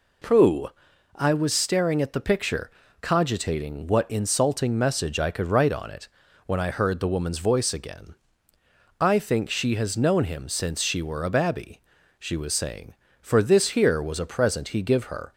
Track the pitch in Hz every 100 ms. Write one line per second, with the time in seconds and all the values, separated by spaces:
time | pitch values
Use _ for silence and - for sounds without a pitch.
0 | _ _ - 226 131 73 69 _ _ _
1 | _ - 143 151 151 - - 185 175 151
2 | 135 131 - 196 - - - _ _ _
3 | - 170 156 110 - 80 73 73 80 110
4 | - 110 104 - 131 143 127 113 127 -
5 | 80 76 80 - 87 110 147 80 - -
6 | - _ _ _ - 92 90 - 98 90
7 | 92 92 85 82 95 127 - 73 - 50
8 | 50 - _ _ _ _ _ _ _ _
9 | 180 208 - 117 101 - 123 110 107 113
10 | 147 190 98 76 67 - 87 80 - 92
11 | 78 78 87 117 175 123 58 - _ _
12 | _ _ - 82 73 - 71 52 50 -
13 | _ _ - 117 107 196 - 240 190 80
14 | 76 78 82 - 120 80 - 113 92 127
15 | - - 80